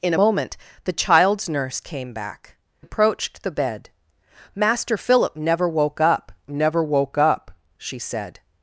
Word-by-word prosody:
In 175 -2 +1
moment 210 0 +2 0.3
the 185 - -2
child's 190 +5 +4
nurse 140 -5 -3
came 130 -7 -10
back. 105 -2 -10 0.2
Approached 215 0 -1
the 195 - -3
bed. 130 -8 -4 0.6
"Master 225 +2 +1
Philip 245 -10 +2
never 165 +3 +1
woke 150 -1 -1
up 165 +1 +2 0.2
never 155 +3 +1
woke 140 -1 0
up," 155 +1 +2 0.2
she - - -8
said. - - -7
160 Hz, 140 wpm, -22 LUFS, 145-195 Hz, 0.6 s, child's